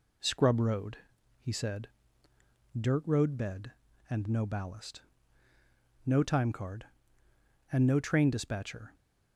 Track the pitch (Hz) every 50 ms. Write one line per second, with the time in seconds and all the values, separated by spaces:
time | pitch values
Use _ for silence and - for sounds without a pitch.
0 | _ _ _ _ - - - - 139 127 120 117 113 113 110 98 98 107 120 -
1 | - _ _ _ _ _ _ _ _ 127 110 - - 107 101 104 113 - _ _
2 | _ _ _ _ _ _ _ _ _ _ _ _ _ _ - 120 107 123 131 151
3 | 156 160 151 147 147 156 139 120 113 101 92 98 104 123 - _ _ _ _ _
4 | _ _ 123 113 101 107 113 113 110 101 107 101 95 92 95 107 - - - -
5 | _ _ _ _ _ _ _ _ _ _ _ _ _ _ _ _ _ _ _ _
6 | - 127 127 139 147 - 156 139 120 117 113 - 104 90 98 110 - - _ _
7 | _ _ _ _ _ _ _ _ _ _ _ _ _ _ - 131 131 127 135 147
8 | - - - 156 151 143 120 113 - _ 110 98 98 - - 113 107 - _ _
9 | _ _ _ _ _ _ _